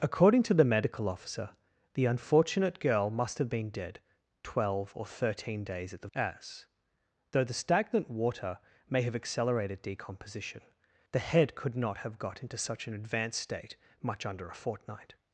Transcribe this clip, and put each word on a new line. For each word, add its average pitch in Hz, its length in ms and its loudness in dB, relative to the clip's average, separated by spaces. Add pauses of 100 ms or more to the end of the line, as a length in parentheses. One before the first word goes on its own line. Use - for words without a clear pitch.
According 202 400 6
to 208 120 4
the 160 100 10
medical 110 420 2
officer, 104 440 -6 (420)
the 131 120 2
unfortunate 160 760 4
girl 107 320 2
must 113 260 -2
have 127 120 0
been 113 200 -2
dead 92 300 -8 (420)
twelve 98 540 -2
or 104 100 -6
thirteen 110 580 -4
days 92 300 -8
at 87 80 -14
the - 140 -12
as, - 520 -6 (680)
though 131 100 4
the 123 100 -2
stagnant 202 560 0
water 110 500 -2 (300)
may 131 120 2
have 120 140 -2
accelerated 117 680 -2
decomposition, - 760 -10 (500)
the 127 80 2
head 160 380 4
could 120 180 -4
not 120 240 -2
have 110 200 -8
got - 220 -6
into 123 160 -10
such - 300 -6
an 113 60 -8
advanced 110 480 -2
state - 340 -8 (260)
much 113 240 -4
under 95 220 -6
a - 80 -12
fortnight. - 600 -10 (180)